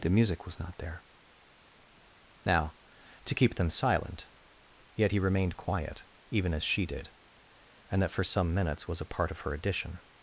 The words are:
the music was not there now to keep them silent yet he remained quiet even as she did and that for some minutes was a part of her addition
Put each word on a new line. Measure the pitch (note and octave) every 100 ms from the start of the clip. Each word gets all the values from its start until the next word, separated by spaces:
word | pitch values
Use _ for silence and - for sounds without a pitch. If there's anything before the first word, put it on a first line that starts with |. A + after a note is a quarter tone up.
the | -
music | G2+ A2+ E2+
was | - -
not | E2 -
there | E2 E2+ - - - - - - - - - - - - - -
now | - E2+ D#2 - - - - -
to | -
keep | - A#2
them | - F2
silent | - C3 E2+ - D#2+ - - - - - - -
yet | - G#2
he | G2+
remained | F#2+ F#2+ F#2 -
quiet | - F#2 D2+ - - - -
even | G#2+ F2+
as | D#2
she | - - E2
did | C#2 D#2 - - - - - - - -
and | G2
that | F#2
for | -
some | F#2+ G#2 E2+
minutes | F2+ F2 D2 -
was | E2
a |
part | - - E2
of | -
her | D#2
addition | D2 G2 - - E2 - -